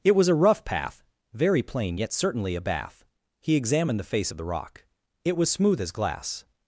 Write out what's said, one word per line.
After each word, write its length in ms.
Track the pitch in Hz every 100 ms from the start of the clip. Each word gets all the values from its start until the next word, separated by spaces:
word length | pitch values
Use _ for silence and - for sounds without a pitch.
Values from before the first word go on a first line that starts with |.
It 120 | 190
was 120 | 196 180
a 60 |
rough 320 | 156 196 214
path, 380 | - 87 71 - _ _ _
very 280 | 110 165 175
plain, 360 | - 131 98 85
yet 140 | 110
certainly 440 | - 190 123 95
a 60 | 87
bath. 440 | 90 80 52 _ _ _ _ _
He 160 | -
examined 440 | 156 113 147 160 107
the 40 |
face 280 | 92 113 92
of 80 | 82
the 80 |
rock. 400 | 85 82 - - _ _ _ _
It 120 | 175 170
was 140 | 165
smooth 300 | - 202 160
as 100 | 87
glass. 540 | 107 98 - - - _ _